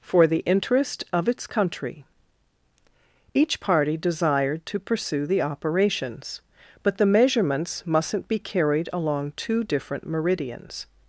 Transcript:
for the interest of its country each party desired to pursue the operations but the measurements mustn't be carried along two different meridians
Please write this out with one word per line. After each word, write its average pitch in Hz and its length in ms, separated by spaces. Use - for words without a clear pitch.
for 170 260
the 160 180
interest 247 580
of 175 160
its - 180
country 156 580
each - 280
party 156 360
desired 156 720
to 196 140
pursue 147 460
the 180 160
operations 151 1000
but 196 160
the 208 80
measurements 196 800
mustn't 165 420
be 220 100
carried 160 540
along 147 440
two 226 260
different 143 440
meridians 156 800